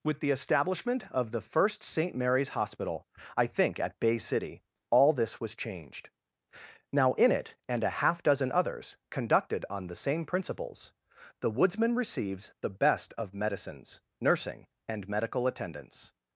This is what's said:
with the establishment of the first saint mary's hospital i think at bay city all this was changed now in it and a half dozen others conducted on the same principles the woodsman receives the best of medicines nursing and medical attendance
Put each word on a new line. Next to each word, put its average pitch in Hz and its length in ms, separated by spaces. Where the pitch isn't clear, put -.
with 147 160
the 143 120
establishment 170 800
of 123 180
the 113 120
first - 420
saint - 320
mary's 127 420
hospital 90 480
i 123 80
think 120 340
at 92 200
bay 117 180
city 107 460
all 139 240
this 120 260
was 110 160
changed 87 540
now 135 280
in 233 120
it 90 240
and 120 140
a 98 180
half 165 220
dozen 139 280
others 123 460
conducted 117 580
on 95 160
the 87 100
same 156 300
principles - 680
the 117 100
woodsman 196 420
receives 104 680
the 101 140
best 139 400
of 98 200
medicines 98 680
nursing 117 500
and 107 200
medical 110 380
attendance 87 680